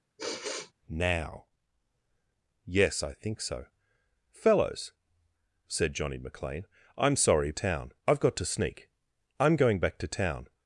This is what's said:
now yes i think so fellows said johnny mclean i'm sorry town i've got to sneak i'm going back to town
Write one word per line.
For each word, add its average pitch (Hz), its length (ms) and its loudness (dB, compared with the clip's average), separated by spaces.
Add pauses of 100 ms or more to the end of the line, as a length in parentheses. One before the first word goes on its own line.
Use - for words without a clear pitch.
(880)
now 82 580 -2 (1160)
yes 90 380 2
i 71 100 -6
think - 280 -8
so - 260 -8 (640)
fellows - 640 0 (760)
said 80 240 -2
johnny 69 260 -6
mclean 69 480 -10 (300)
i'm 143 200 2
sorry 78 360 4
town 71 400 -4 (140)
i've 143 120 4
got - 180 2
to 95 80 -6
sneak - 460 -4 (480)
i'm 156 160 6
going 117 240 4
back 82 200 0
to 87 100 -4
town 73 400 -4 (160)